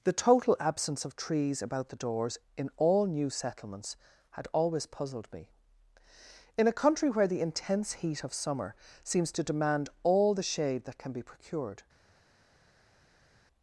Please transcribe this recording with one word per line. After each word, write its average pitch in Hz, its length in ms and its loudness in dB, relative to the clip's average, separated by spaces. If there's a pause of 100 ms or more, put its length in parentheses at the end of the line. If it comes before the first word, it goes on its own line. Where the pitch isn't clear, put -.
The 180 100 2
total 240 460 6
absence 151 460 -2
of 139 100 -12
trees 143 460 -2
about 131 280 -4
the - 60 -12
doors 117 440 -2 (180)
in 139 200 -4
all 190 280 4
new 147 240 0
settlements 104 680 -8 (360)
had - 200 -10
always 160 360 0
puzzled 135 440 -8
me, - 200 -14 (1040)
in 226 80 4
a 226 80 4
country 302 360 2
where 208 180 4
the 175 140 0
intense 196 520 -2
heat 160 300 -4
of 135 100 -8
summer 131 420 -4 (280)
seems 170 300 0
to 170 100 0
demand 151 460 0 (120)
all 202 320 4
the 190 100 -2
shade 135 420 -2
that 123 120 -12
can 135 140 -8
be 123 100 -6
procured. 123 600 -8 (1800)